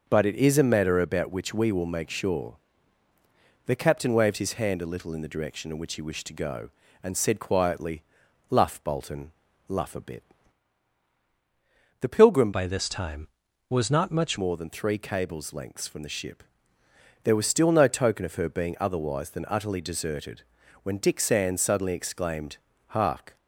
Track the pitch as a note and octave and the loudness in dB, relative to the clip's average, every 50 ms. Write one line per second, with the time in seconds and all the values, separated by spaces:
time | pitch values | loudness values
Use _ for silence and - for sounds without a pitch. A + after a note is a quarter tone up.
0 | _ _ - G#2+ G2+ G#2 G#2 A2 C3 C#3+ C3+ D3 C#3+ B2 A2+ G#2 G2 F#2 F2+ F2+ | _ _ 4 4 4 4 2 4 4 4 6 6 4 6 4 4 4 4 4 2
1 | F2 D2+ F#2+ F2+ D#2+ - F2+ F#2 - - - G#2+ A2+ A2+ G2+ F2+ E2+ E2+ F2 E2 | 2 2 0 -2 -2 -2 -4 -6 -6 -4 -2 0 0 0 0 0 -2 -2 -4 -6
2 | D#2+ - - - - G2 F2 D2 A#1 A1+ - _ _ _ _ _ _ _ _ _ | -6 -6 -8 -4 -2 -2 -2 -2 -4 -8 -14 _ _ _ _ _ _ _ _ _
3 | _ _ _ _ _ _ _ _ _ _ _ _ _ - B2+ - - E3 D#3 - | _ _ _ _ _ _ _ _ _ _ _ _ _ -4 -2 2 2 2 2 2
4 | - B2+ A2+ A2+ A2 G#2 G2 - G#2 - - - A2+ G2+ F#2+ E2+ F2 E2 F2 F2+ | 0 2 4 4 4 2 2 0 -6 -6 -4 -2 -2 -2 -2 -2 -4 -6 -6 -8
5 | - F2 D#2+ D#2+ D#2 D2+ - D#2 D#2 C#2 - - - D#2+ D#2 D#2 E2 D#2+ - - | -8 -8 -8 -8 -8 -6 -6 -6 -6 -6 -8 -10 -10 -8 -8 -8 -8 -10 -10 -10
6 | D#2 D#2 D2 - - - D#2 D2+ E2+ D2 C2+ A#1 A1+ B1+ _ _ _ _ _ _ | -8 -8 -8 -10 -12 -12 -8 -6 -6 -6 -6 -8 -10 -14 _ _ _ _ _ _
7 | - F#2 F#2 - - B2 A2 - - - G#2 F#2 F2+ F2 E2 - D2+ E2 E2 D#2 | -10 -6 -4 -2 0 0 0 -2 -2 0 2 2 4 2 0 -2 -4 -8 -8 -8
8 | _ _ _ _ _ _ _ _ _ _ B2+ A#2+ F#2 - - - _ D#2 D2 C2+ | _ _ _ _ _ _ _ _ _ _ 2 4 4 2 0 -8 _ -4 -4 -4
9 | - - D2 C#2+ C#2+ D#2+ _ _ _ _ _ _ _ - F#2+ F#2 D2 C2+ - A#1+ | -6 -8 -10 -10 -10 -14 _ _ _ _ _ _ _ -6 -4 -4 -4 -4 -8 -14
10 | - - B1 A1 _ _ _ _ _ _ _ _ _ _ _ _ _ _ _ _ | -12 -12 -14 -16 _ _ _ _ _ _ _ _ _ _ _ _ _ _ _ _
11 | _ _ _ _ _ _ _ _ _ _ _ _ _ _ _ _ _ _ _ _ | _ _ _ _ _ _ _ _ _ _ _ _ _ _ _ _ _ _ _ _
12 | - B2 - - A3 A#3 F#3 C3+ A#2+ G#2 G2 G2 F#2 F2+ F#2 F#2 - - - - | -6 -4 8 8 8 10 10 4 2 2 0 -4 -4 -2 -4 -4 -4 -4 -4 -6
13 | F#2 D#2+ D2+ D2+ D#2 _ _ _ _ _ _ _ _ _ B2+ B2+ A#2 - C#3+ D#3 | -6 -6 -8 -10 -14 _ _ _ _ _ _ _ _ _ 0 0 2 2 2 2
14 | F#3 - D#3+ E3 E3 - - G#2 F#2+ F2+ F2 D#2+ E2 D#2 - - - G#2+ G#2+ G#2 | 2 2 0 -2 -2 -2 -2 -2 -2 -2 -2 -4 -6 -10 -8 -4 -2 -2 -2 -2
15 | - - G#2+ F#2+ F#2 E2+ E2+ D#2 D2 - - D2+ C2 G#1+ - - - - - D#2 | -4 -4 -2 -2 -2 -2 -4 -10 -10 -8 -10 -10 -10 -10 -10 -12 -12 -10 -10 -12
16 | D2+ D2 - - - - - _ - _ _ _ _ _ _ _ _ _ _ _ | -10 -10 -10 -8 -10 -10 -12 _ -20 _ _ _ _ _ _ _ _ _ _ _
17 | - - _ _ _ A#2 A2 G#2+ G#2+ - - D#3+ D#3+ E3 E3 D#3+ C#3+ B2 - - | -20 -20 _ _ _ 2 2 2 2 2 2 4 4 6 8 8 6 6 6 2
18 | C3+ A#2 G#2 - F#2 D#2+ - - E2+ D#2+ - F#2 E2+ E2+ E2 - G2 G2+ F#2 E2 | 2 2 2 0 -6 -6 -2 -2 -4 -2 0 -2 -2 -2 -2 -2 -2 -2 -2 -2
19 | D2+ D2+ C#2 C#2 D2 - - E2+ E2+ - G2+ G#2+ G2+ G#2+ G2 F#2 D#2 F#2 E2+ - | -2 -2 -4 -4 -6 -8 -8 -10 -6 -2 -4 -4 -2 -2 -6 -4 -4 -6 -6 -4
20 | - D#2+ D2+ D2+ - - A#1 - - _ _ _ _ - - _ _ - G3 G3 | -4 -4 -6 -6 -8 -10 -14 -16 -20 _ _ _ _ -20 -20 _ _ -6 -4 0
21 | - F#3 - - - - B2 G#2 F#2+ F#2 F#2 F2 - - G#2 G2 F#2+ F#2 F2 E2 | 0 0 0 0 0 2 2 2 4 2 0 0 0 0 0 0 0 -2 -4 -4
22 | - - - - F2+ E2+ D#2+ D#2 D2+ D2 - _ _ _ _ _ _ _ - A2 | -6 -10 -6 -4 -4 -4 -2 -4 -8 -10 -14 _ _ _ _ _ _ _ -2 0
23 | G#2 E2+ C2 C2 _ - _ _ _ | 0 0 -2 -4 _ -20 _ _ _